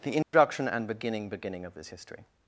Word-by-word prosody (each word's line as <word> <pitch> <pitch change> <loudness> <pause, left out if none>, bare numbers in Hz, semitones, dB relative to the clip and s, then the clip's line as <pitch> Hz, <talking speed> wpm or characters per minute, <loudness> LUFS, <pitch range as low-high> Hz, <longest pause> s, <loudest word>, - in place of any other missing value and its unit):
The 140 - -4
Introduction 150 -2 +4
and 115 -2 -3
Beginning 110 -2 -5
Beginning 90 -2 -9
of 90 -1 -14
this 80 0 -14
History. - - -17
115 Hz, 195 wpm, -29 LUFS, 100-140 Hz, -, Introduction